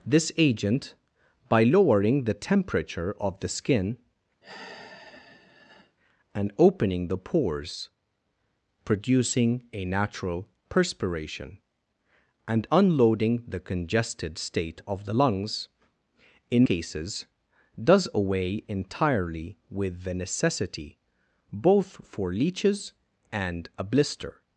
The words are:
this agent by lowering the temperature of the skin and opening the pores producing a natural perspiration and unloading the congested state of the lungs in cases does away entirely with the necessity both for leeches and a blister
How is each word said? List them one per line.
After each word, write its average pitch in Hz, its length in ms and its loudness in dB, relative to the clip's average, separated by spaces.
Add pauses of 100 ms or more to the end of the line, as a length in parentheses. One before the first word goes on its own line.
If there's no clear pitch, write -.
this 147 320 2
agent 120 580 0 (520)
by 113 160 6
lowering 127 600 4
the 110 100 0
temperature 95 840 -2
of 98 200 -4
the - 80 -6
skin 113 500 -2 (2250)
and 101 240 -4
opening 98 500 2
the 95 80 -2
pores 80 720 -4 (960)
producing 120 760 2 (100)
a 98 140 -8
natural 95 600 -4 (220)
perspiration 85 920 -4 (880)
and 113 240 0
unloading 120 760 4
the 90 140 -8
congested 87 760 -4
state - 500 -6
of 101 200 -6
the 107 80 -4
lungs 107 540 0 (800)
in 123 160 6
cases 87 640 -2 (560)
does 180 320 4
away 95 540 0
entirely 92 920 -2 (120)
with 95 340 -6
the 92 100 -4
necessity 90 840 -4 (540)
both 180 520 2
for 92 280 -4
leeches 185 600 -2 (400)
and 87 360 -4 (100)
a 98 60 -6
blister 117 580 -2 (140)